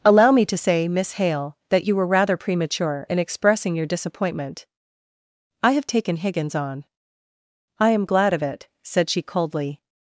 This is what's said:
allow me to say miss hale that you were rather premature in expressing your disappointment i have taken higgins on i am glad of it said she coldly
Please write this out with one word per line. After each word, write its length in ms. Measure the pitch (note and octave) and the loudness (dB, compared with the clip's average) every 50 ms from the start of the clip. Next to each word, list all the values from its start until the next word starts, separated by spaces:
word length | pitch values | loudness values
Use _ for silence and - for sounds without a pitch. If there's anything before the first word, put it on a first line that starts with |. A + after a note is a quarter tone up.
| _ | _
allow 280 | G#3 G#3 G#3 A3 B3+ | 6 8 8 8 8
me 140 | C4+ B3+ G#3+ | 6 4 2
to 120 | - G3 | 2 -2
say 320 | F3 - G3 F3 E3 E3 | -2 0 0 0 0 0
miss 260 | E3+ F3 F3+ F#3+ - - | 0 -2 -2 -4 -4 -4
hale 440 | - G3 F3 D#3 C#3+ C#3+ D3 - _ _ _ | -2 -2 0 0 -2 -6 -8 -12 _ _ _
that 160 | G3 F#3 - | 0 0 2
you 100 | G3+ G3+ | 0 0
were 120 | F#3+ F#3 | 0 0
rather 300 | F3 F#3+ F#3 G3+ G3 F#3 | 2 2 2 2 2 -2
premature 720 | E3 - - F3+ F3 E3 D3+ - - F3+ D#3 C#3+ C#3+ - - | -4 -2 -2 -2 -2 -2 -4 -4 -4 -4 -4 -4 -6 -6 -4
in 100 | F3 F3+ | -4 -4
expressing 580 | E3+ - - - - G#3 G#3+ G#3 - F#3+ E3+ | -4 -4 -6 2 2 2 2 2 -2 -4 -4
your 100 | E3 D#3+ | -4 -4
disappointment 800 | D3+ F3 E3+ - E3 - - G3+ F3+ E3 E3 C#3+ C3+ - - - _ _ _ _ _ _ _ _ _ _ _ _ _ _ _ _ _ _ _ | -4 -4 -6 -6 -10 -6 -4 -6 -4 -4 -6 -8 -8 -10 -14 -20 _ _ _ _ _ _ _ _ _ _ _ _ _ _ _ _ _ _ _
i 100 | - A#3+ | 0 0
have 140 | C#4 D4 C#4 | 0 0 -2
taken 320 | - - A#3 - - E3+ D#3+ | 0 -2 -2 0 -2 -4 -2
higgins 360 | F3 G3+ F3 E3 D3+ D3+ - | -4 -4 -2 -2 -4 -4 -4
on 300 | D#3 C#3+ C#3 C3+ C#3 C#3+ _ _ _ _ _ _ _ _ _ _ _ _ _ _ _ _ _ _ _ | -6 -6 -6 -8 -10 -14 _ _ _ _ _ _ _ _ _ _ _ _ _ _ _ _ _ _ _
i 100 | G#3+ A3+ | 2 2
am 160 | A3+ G#3+ G3+ | 2 2 0
glad 280 | - F#3+ F#3+ G3 G3+ F#3 | 2 2 2 4 2 0
of 80 | D#3 | 0
it 260 | D3+ C#3 C3 - - _ _ _ | -2 -6 -6 -10 -16 _ _ _
said 280 | _ - - F#3 E3+ - | _ -2 0 0 0 0
she 120 | - F3+ | -2 -4
coldly 580 | - - - F#3 E3+ D#3 - D3+ C#3+ C#3+ D3 _ _ _ _ _ | -6 -2 -2 -2 -2 -2 -2 -4 -4 -4 -8 _ _ _ _ _